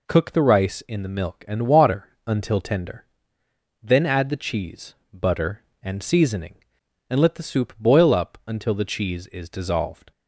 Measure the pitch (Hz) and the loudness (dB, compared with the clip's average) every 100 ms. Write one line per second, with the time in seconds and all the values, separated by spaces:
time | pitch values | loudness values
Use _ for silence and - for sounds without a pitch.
0 | - 165 - 170 135 104 95 - - 110 | 2 0 0 0 4 4 2 -4 -10 -8
1 | 95 98 87 - - 107 117 151 135 101 | -6 -6 -6 -8 -10 -6 4 4 4 0
2 | _ _ - 107 - 104 - 98 87 - | _ _ -4 -4 0 -2 -2 -6 -6 -14
3 | _ _ _ _ _ _ _ _ 107 127 | _ _ _ _ _ _ _ _ 2 2
4 | 160 135 135 143 - 110 87 - - _ | 4 0 -2 -6 -4 -6 -6 -12 -20 _
5 | _ 92 92 85 80 104 _ _ 95 98 | _ -4 -2 0 -2 -6 _ _ -8 -8
6 | - 175 147 104 78 _ _ _ _ _ | 0 2 2 0 -8 _ _ _ _ _
7 | _ 131 165 - - 135 123 - 110 147 | _ 2 2 0 -6 -4 -4 -2 4 6
8 | 170 95 85 - - 110 113 101 101 - | 6 2 -2 -10 -10 -6 -4 -4 -4 -4
9 | 98 87 90 92 85 - 87 85 - - | -4 -6 -10 -14 -12 -8 -2 -2 -2 -10
10 | _ _ | _ _